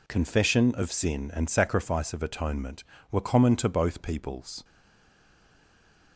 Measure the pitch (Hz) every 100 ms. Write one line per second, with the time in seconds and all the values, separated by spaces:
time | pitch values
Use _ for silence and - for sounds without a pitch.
0 | _ 98 82 107 101 117 123 113 90 -
1 | 85 71 71 - 80 - 95 98 - 82
2 | 80 78 78 - 78 73 67 69 - -
3 | _ 101 - 120 123 113 107 87 85 -
4 | - 78 - 65 - - - _ _ _
5 | _ _ _ _ _ _ _ _ _ _
6 | _